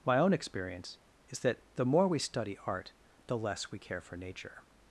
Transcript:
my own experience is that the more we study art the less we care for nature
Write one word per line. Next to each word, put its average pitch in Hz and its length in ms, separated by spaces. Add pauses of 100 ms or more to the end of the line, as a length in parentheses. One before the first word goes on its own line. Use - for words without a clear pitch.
my 127 120
own 180 160
experience 92 640 (320)
is - 120
that 117 200 (140)
the 127 100
more 160 220
we 165 120
study 104 460
art 92 280 (340)
the 123 100
less 107 340
we 104 80
care 90 220
for - 160
nature - 460 (280)